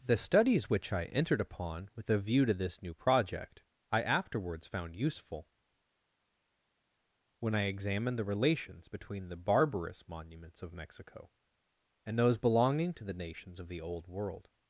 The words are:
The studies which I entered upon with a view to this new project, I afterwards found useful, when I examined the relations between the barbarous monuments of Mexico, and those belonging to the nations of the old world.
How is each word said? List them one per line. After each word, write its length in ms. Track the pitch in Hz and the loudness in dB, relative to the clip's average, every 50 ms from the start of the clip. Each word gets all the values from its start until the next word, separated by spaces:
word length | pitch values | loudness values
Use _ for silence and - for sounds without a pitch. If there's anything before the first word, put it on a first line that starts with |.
| - | 2
The 140 | 123 120 | 2 0
studies 500 | 107 - - - 202 226 262 240 147 - | 0 2 4 4 6 6 6 4 2 2
which 240 | - 107 101 - - | 2 0 0 2 0
I 140 | 104 90 85 | -2 -2 -2
entered 340 | - - 127 165 - - 104 | 0 0 0 2 2 2 0
upon 500 | 101 - - - 90 82 80 82 98 101 _ | 0 -4 -4 -6 -6 -6 -6 -6 -10 -10 _
with 160 | - 104 - | -10 0 2
a 80 | 110 | 2
view 280 | 104 98 107 117 139 135 | 2 2 2 4 4 4
to 80 | 117 101 | 4 2
this 280 | 92 95 90 - - | 0 0 -4 -4 -6
new 120 | - 87 82 | -10 -10 -10
project, 680 | _ - 127 135 127 104 - 87 - - - _ - _ _ _ _ _ _ | _ 2 4 4 4 4 0 -6 -8 -8 -12 _ -20 _ _ _ _ _ _
I 100 | 110 110 | 0 0
afterwards 640 | - 113 131 175 - - - 113 92 87 82 80 - | 2 2 0 0 0 -2 -6 -4 -4 -4 -6 -8 -10
found 300 | - - 95 85 82 82 | -8 -6 -6 -6 -6 -4
useful, 540 | 92 127 156 - - _ _ 95 76 - _ _ _ _ _ _ _ _ _ _ _ _ _ _ _ _ _ _ _ _ _ _ _ _ _ _ _ _ _ _ _ _ _ _ _ _ _ _ _ | -2 -2 -2 -2 -4 _ _ -12 -12 -12 _ _ _ _ _ _ _ _ _ _ _ _ _ _ _ _ _ _ _ _ _ _ _ _ _ _ _ _ _ _ _ _ _ _ _ _ _ _ _
when 140 | 117 113 | -2 0
I 140 | 107 104 101 | 0 0 0
examined 520 | 98 98 98 98 104 98 104 117 127 127 113 | 0 -2 -2 -2 -2 0 0 0 -2 -2 -2
the 60 | 104 | -2
relations 640 | 98 101 101 120 151 165 - - - 90 87 82 | -2 0 2 4 2 2 2 -4 -12 -14 -18 -16
between 400 | - - 98 - - 101 98 92 | -14 -14 -14 -10 -8 -8 -8 -6
the 80 | 90 87 | -8 -10
barbarous 720 | 87 87 104 101 123 156 151 117 92 82 - - - - | -6 2 4 4 4 4 4 0 -4 -4 -6 -8 -12 -14
monuments 560 | - 85 80 80 80 80 82 82 78 _ - | -12 -12 -12 -12 -12 -14 -16 -16 -18 _ -12
of 100 | 95 85 | -12 -12
Mexico, 580 | 82 85 78 - - - 98 - _ - - - _ _ _ _ _ _ _ _ _ _ _ _ _ _ _ | -10 -12 -12 -12 -14 -18 -18 -18 _ -18 -20 -20 _ _ _ _ _ _ _ _ _ _ _ _ _ _ _
and 100 | 110 113 | -2 2
those 200 | 117 120 123 123 | 4 6 6 4
belonging 560 | 110 - 120 113 113 123 131 143 151 165 180 | 4 4 4 6 6 6 6 4 2 0 -2
to 100 | 165 - | -4 -6
the 100 | 110 98 | -6 -6
nations 460 | 92 90 87 82 82 - - 92 87 87 | -6 -4 -6 -8 -8 -12 -14 -14 -12 -12
of 80 | 87 | -10
the 140 | 85 90 82 | -8 -8 -6
old 260 | 80 85 87 85 82 | -6 -6 -6 -6 -8
world. 440 | 87 87 98 104 95 87 92 - _ _ _ _ | -8 -6 -4 -4 -4 -6 -8 -12 _ _ _ _